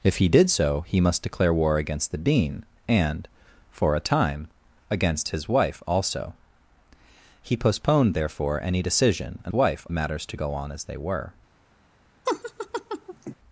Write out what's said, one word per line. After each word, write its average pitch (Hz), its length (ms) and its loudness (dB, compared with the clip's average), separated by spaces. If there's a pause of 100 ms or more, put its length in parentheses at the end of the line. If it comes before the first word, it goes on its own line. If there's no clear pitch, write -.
If 98 140 4
he 92 120 4
did 175 200 8
so 73 380 0
he 98 120 2
must 90 240 2
declare 87 300 2
war 78 240 2
against 76 340 -4
the 80 60 -6
Dean, 85 480 0 (220)
and, 82 400 0 (420)
for 76 260 2
a 76 40 0
time, 78 480 -2 (420)
against 85 400 0
his - 180 -6
wife 107 400 0
also. 87 460 -2 (1080)
He 120 140 -2
postponed, 117 560 2
therefore, 76 480 -2
any 90 220 -2
decision, - 600 0
and 92 80 -8
wife 104 400 0
matters 78 340 -4
to - 100 -10
go 73 200 -4
on 71 180 -8
as 73 120 -12
they - 120 -10
were. 76 400 -6 (2250)